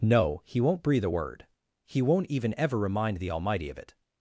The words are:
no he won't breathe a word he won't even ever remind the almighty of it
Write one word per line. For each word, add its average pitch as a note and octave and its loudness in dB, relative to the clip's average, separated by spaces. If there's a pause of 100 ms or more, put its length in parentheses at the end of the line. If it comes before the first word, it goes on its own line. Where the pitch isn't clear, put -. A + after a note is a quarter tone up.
no G#2 4
he - -4
won't E3 2
breathe C#3 2
a F2+ 0
word D#2+ -4 (380)
he - -2
won't D#3+ 2
even A#2 -2
ever C3 -2
remind G#2 -2
the F2 -4
almighty E2+ -2
of C2 -12
it - -18 (260)